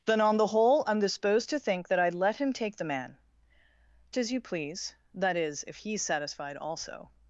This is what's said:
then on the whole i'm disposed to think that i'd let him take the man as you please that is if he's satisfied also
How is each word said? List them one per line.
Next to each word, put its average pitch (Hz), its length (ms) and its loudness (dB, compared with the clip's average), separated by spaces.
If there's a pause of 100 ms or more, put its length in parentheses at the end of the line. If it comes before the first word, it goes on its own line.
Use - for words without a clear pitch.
then 220 160 4
on 214 180 4
the 220 100 6
whole 233 400 6
i'm 214 100 2
disposed 208 540 0
to 302 80 0
think 180 300 -4
that 180 120 2
i'd 175 140 2
let 190 240 0
him 277 160 0
take 214 240 -6
the 170 80 -6
man 135 320 -6 (960)
as 240 160 -2
you 262 80 -2
please 165 560 -6 (200)
that 185 200 0
is 151 300 -2
if - 120 -14
he's 214 260 -6
satisfied 147 520 -6
also - 540 -10 (200)